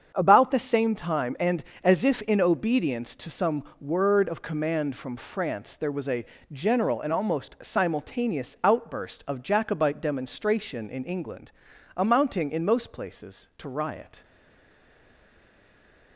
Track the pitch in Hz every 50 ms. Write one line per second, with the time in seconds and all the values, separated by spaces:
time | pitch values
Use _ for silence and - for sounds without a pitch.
0 | _ _ - - 175 190 196 233 262 254 - 247 - - - 220 226 226 220 -
1 | 160 170 160 151 127 123 135 - 175 180 180 160 - - - - - 180 185 151
2 | 190 269 269 - 208 214 214 202 180 180 170 131 160 220 240 262 180 147 123 117
3 | 120 - - - - 165 - - 185 165 151 147 - - - _ 143 139 160 180
4 | 190 202 202 202 196 185 170 - - - 160 151 151 160 165 156 151 143 123 -
5 | - 135 123 123 - - - 196 180 151 120 101 - - - _ 160 147 139 143
6 | 127 139 127 120 113 - - - - _ 151 131 151 208 240 247 214 143 120 113
7 | 123 151 160 180 220 214 170 139 - - - _ - - - 214 185 170 165 151
8 | - - - 247 240 233 180 135 123 - - _ - 190 226 240 233 165 143 110
9 | 95 92 - - - - 143 127 127 - 202 214 220 - 202 151 156 147 147 147
10 | 147 151 143 135 131 123 - - - 208 214 220 - - - 117 107 104 117 131
11 | 127 160 180 185 151 113 95 98 - - _ _ _ - - - - - - -
12 | 190 220 233 262 294 277 - 196 156 139 147 165 165 190 226 254 - - - -
13 | 107 90 - - 101 98 95 - - _ _ - - 143 123 143 151 151 104 -
14 | - - - - - _ _ _ _ _ _ _ _ _ _ _ _ _ _ _
15 | _ _ _ _ _ _ _ _ _ _ _ _ _ _ _ _ _ _ _ _
16 | _ _ _